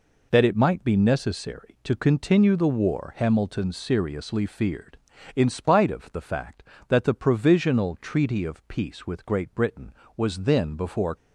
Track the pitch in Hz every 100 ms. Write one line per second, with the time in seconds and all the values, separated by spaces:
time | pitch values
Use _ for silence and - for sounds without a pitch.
0 | _ _ _ 120 117 107 143 180 127 101
1 | 104 135 - 90 - - - _ - 120
2 | 143 147 - 196 202 185 165 120 98 69
3 | - - 117 110 101 - 95 90 - 120
4 | 82 73 - 110 101 - 107 73 - -
5 | _ - - - 127 - - 123 202 65
6 | - 82 - 73 64 - - - _ 123
7 | - 120 139 117 135 175 156 123 92 82
8 | - 151 139 113 85 78 _ - 95 -
9 | - 85 - 101 87 - 117 - 64 _
10 | _ - 113 90 101 147 80 78 90 -
11 | 87 80 _